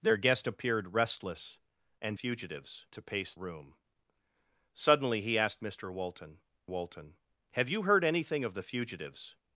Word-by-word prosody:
Their 220 Hz, 0 st, +6 dB
guest 130 Hz, -4 st, +4 dB
appeared 110 Hz, -3 st, -1 dB
restless 115 Hz, 0 st, -1 dB, 0.4 s
and 105 Hz, -1 st, -3 dB
fugitives 120 Hz, +3 st, -7 dB
to -, -, -13 dB
pace 95 Hz, -3 st, -4 dB
room. 80 Hz, -5 st, -12 dB, 1.0 s
Suddenly 135 Hz, -7 st, +5 dB
he 115 Hz, +1 st, +3 dB
asked 110 Hz, 0 st, +1 dB
Mister 95 Hz, -3 st, -7 dB
Walton 90 Hz, -4 st, -8 dB, 0.2 s
Walton, 85 Hz, -4 st, -8 dB, 0.3 s
"Have 125 Hz, +1 st, +1 dB
you 215 Hz, +5 st, 0 dB
heard 200 Hz, -1 st, +7 dB
anything 160 Hz, -3 st, +2 dB
of 115 Hz, -5 st, -4 dB
the 95 Hz, -, -6 dB
fugitives?" 120 Hz, +4 st, -7 dB
110 Hz, 140 wpm, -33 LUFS, 95-130 Hz, 1.0 s, heard